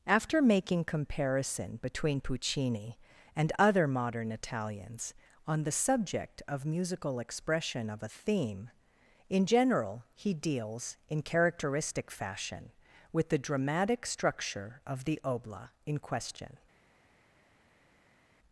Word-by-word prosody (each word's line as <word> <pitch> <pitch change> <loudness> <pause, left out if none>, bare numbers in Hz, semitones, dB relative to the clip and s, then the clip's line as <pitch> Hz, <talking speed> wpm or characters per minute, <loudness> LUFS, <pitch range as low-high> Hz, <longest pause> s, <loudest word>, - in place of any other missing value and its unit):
After 220 - +5
making 195 - +5
comparison 135 - -1
between 135 +2 -1
Puccini 120 -4 -2 0.4
and 155 +2 +2
other 195 -5 +8
modern 120 -4 -1
Italians 110 0 -6 0.3
on 155 0 +1
the 155 - -1
subject 230 - +1
of 140 0 -5
musical 160 -5 -2
expression 135 -1 -2
of 105 0 -9
a 110 - -6
theme, 120 - -2 0.6
in 190 0 +4
general, 230 - +4
he 205 - -1
deals, 125 - -3
in 155 0 -1
characteristic 155 -2 +1
fashion, - - -7 0.4
with 160 -1 +2
the 155 - +4
dramatic 150 - +1
structure 130 - -2
of 135 -1 -6
the 155 -1 0
obla 115 -6 -5 0.2
in 150 -1 -2
question. - - -7
145 Hz, 110 wpm, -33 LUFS, 120-170 Hz, 0.6 s, other